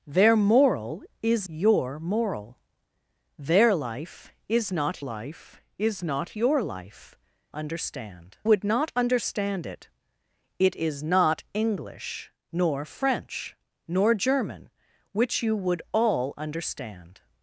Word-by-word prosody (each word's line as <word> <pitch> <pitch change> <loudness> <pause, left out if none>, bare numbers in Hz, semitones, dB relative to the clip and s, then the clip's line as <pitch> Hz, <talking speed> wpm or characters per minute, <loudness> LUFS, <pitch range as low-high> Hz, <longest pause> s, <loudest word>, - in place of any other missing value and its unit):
Their 195 +10 +6
moral 210 - +4 0.2
is 225 -4 +1
your 160 -5 +2
moral; 170 - -3 0.8
their 195 +10 +5
life 145 0 -6 0.2
is 225 -2 +1
not 145 -4 -2
life 135 +2 -10 0.2
is 210 -2 -1
not 165 +5 -3
your 255 +5 +3
life; 95 - -10 0.3
understand 130 - -7
would 215 -2 +4
not 235 +10 +1
understand 210 -7 0
it; - - -11 0.7
it 190 0 +4
is 155 -3 -3
not 160 -1 +3
English, 220 -1 -4 0.2
nor 165 -5 0
French, 270 - -3 0.3
nor 195 +7 +3
German, 260 +5 -1 0.4
which 235 +5 +1
you 220 -1 +1
would 180 -4 -1
all 210 - +2
understand. 110 - -7
180 Hz, 110 wpm, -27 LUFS, 145-220 Hz, 0.8 s, Their